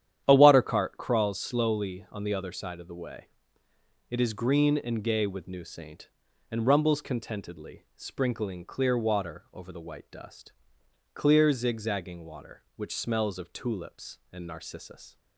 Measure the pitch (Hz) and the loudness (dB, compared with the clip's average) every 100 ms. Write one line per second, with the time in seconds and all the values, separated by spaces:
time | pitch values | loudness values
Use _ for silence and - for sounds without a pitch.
0 | _ _ - 135 143 135 - 107 95 - | _ _ 6 10 12 10 4 0 0 -6
1 | - 117 104 98 - 120 117 107 101 92 | 0 2 2 -2 -4 0 2 0 -2 -6
2 | 95 107 104 98 92 - 95 87 85 87 | -10 -6 -4 -2 -4 -8 -10 -10 -12 -12
3 | 80 67 - _ _ _ _ _ _ _ | -10 -12 -16 _ _ _ _ _ _ _
4 | _ 120 120 110 120 147 147 147 120 113 | _ 0 0 2 2 4 4 2 0 -2
5 | 110 110 104 95 90 92 85 - 76 78 | 0 0 0 -4 -8 -10 -10 -12 -14 -16
6 | - _ _ _ _ 117 117 147 151 147 | -20 _ _ _ _ -2 4 4 4 0
7 | - 120 - 104 98 85 78 - _ _ | -2 -4 -4 -8 -8 -12 -14 -16 _ _
8 | - - 127 113 101 90 85 - 131 123 | -14 -2 -2 0 -4 -6 -10 -2 0 2
9 | 110 104 92 78 _ 92 90 87 82 76 | 2 0 -2 -12 _ -14 -12 -12 -10 -12
10 | - - - - - _ _ _ _ _ | -14 -16 -16 -18 -20 _ _ _ _ _
11 | _ - 147 151 151 131 120 113 104 101 | _ -2 4 6 4 2 -2 -2 -2 -4
12 | 90 87 80 76 - - _ - 104 - | -4 -12 -12 -14 -16 -20 _ -10 -8 -6
13 | - 113 107 92 85 - 123 101 82 - | -2 0 0 -4 -12 -6 -4 -4 -6 -14
14 | - - _ 90 85 85 - 101 - - | -18 -18 _ -12 -10 -10 -12 -14 -14 -20
15 | - _ _ | -20 _ _